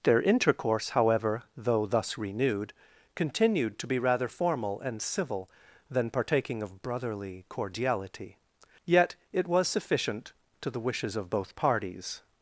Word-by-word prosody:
Their 115 - +6
intercourse, 155 - +3
however, 115 -1 +3
though 110 -3 +2
thus 115 +3 0
renewed, 105 0 -1 0.4
continued 170 - +2
to - - -5
be 130 -2 +1
rather 125 -1 +2
formal 120 - -1
and 115 -5 -5
civil 95 -1 -3 0.4
than 120 -3 0
partaking 130 -7 0
of 95 -2 -9
brotherly 105 -7 -6
cordiality; 100 -1 -3 0.5
yet 175 0 +6 0.2
it 185 -1 +1
was 180 0 +4
sufficient - - -1 0.3
to - - -3
the 120 - -6
wishes 125 -1 -2
of 95 -5 -5
both 100 +2 -2
parties. 95 -6 -1
115 Hz, 135 wpm, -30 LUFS, 105-130 Hz, 0.5 s, Their